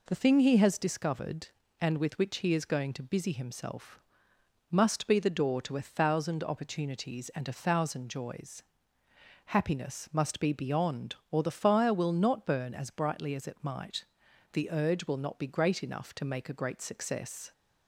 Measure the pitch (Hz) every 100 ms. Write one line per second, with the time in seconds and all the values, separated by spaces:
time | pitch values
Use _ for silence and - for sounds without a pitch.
0 | - 180 262 277 262 233 208 - 190 -
1 | 160 135 - 160 - _ _ _ 165 156
2 | 151 - 196 - 185 160 - 147 139 135
3 | 131 190 180 127 123 - - - - -
4 | _ _ _ _ _ _ _ 175 220 -
5 | - 208 196 165 139 127 - 139 - -
6 | 156 160 156 160 170 - 147 - 143 131
7 | - 123 120 - 135 131 180 170 160 131
8 | 123 135 120 - 135 - _ _ _ _
9 | _ _ - - - 208 - 139 135 -
10 | - 156 147 - 151 143 135 147 175 123
11 | 123 - _ 151 156 - 208 208 240 196
12 | 175 170 214 254 - 135 127 135 139 -
13 | 151 - 151 139 139 - 143 131 - -
14 | - _ _ _ _ - 151 160 156 180
15 | 175 135 143 - 135 147 165 185 127 123
16 | - - 139 131 - 139 127 - - -
17 | - 131 - - - _ _ _